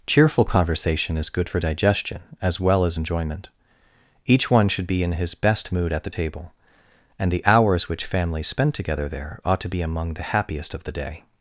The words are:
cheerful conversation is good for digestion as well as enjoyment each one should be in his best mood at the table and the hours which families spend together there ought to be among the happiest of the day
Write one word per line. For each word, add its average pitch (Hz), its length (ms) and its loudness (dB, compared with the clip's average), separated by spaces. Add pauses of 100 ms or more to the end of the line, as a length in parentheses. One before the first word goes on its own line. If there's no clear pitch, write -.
cheerful 147 400 4
conversation 82 720 0
is 78 120 -2
good 90 200 -4
for 92 100 -2
digestion 95 600 0 (220)
as 92 180 0
well 92 260 2
as 82 120 0
enjoyment 82 540 -4 (760)
each 127 240 4
one 110 180 6
should 92 180 -4
be 90 160 0
in 87 100 0
his 85 220 -2
best - 360 0
mood 87 220 0
at 76 100 -2
the - 80 -8
table 80 440 -6 (680)
and 92 120 2
the 90 140 -2
hours 104 440 6
which 82 160 -6
families 82 420 -2
spend 143 280 0
together 73 340 -4
there 76 360 -8
ought 92 160 2
to 90 80 -6
be 90 140 -2
among 82 320 -2
the - 80 -10
happiest 82 520 -4
of 80 100 -10
the - 80 -8
day 76 340 -10 (140)